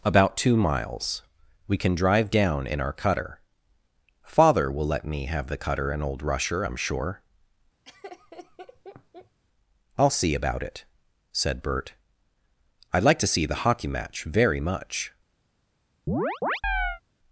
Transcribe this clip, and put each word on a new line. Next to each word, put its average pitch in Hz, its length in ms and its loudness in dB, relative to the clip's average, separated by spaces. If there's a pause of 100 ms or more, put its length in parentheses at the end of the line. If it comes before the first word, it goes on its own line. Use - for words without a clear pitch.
"About 98 360 4
two 123 180 4
miles. 64 680 -2 (440)
We 101 80 2
can 92 180 2
drive 98 360 4
down 82 360 2
in 69 140 -4
our 67 140 -4
cutter. - 480 -2 (800)
Father 110 480 4
will 73 140 -2
let 73 180 -2
me 73 220 -4
have 71 220 -4
the 71 100 -4
cutter 69 320 -2
and 73 120 -2
old 69 200 -4
Rusher, 73 420 -2
I'm 64 160 -6
sure." 76 460 -4 (2750)
"I'll 135 120 4
see 78 240 0
about 64 280 -2
it," - 220 -12 (480)
said 65 300 -2
Bert. 67 320 -4 (960)
"I'd 90 100 2
like 147 160 6
to 101 80 2
see 82 180 0
the 80 220 -2
hockey 117 220 0
match - 340 -8
very 82 380 2
much." - 540 -6 (2250)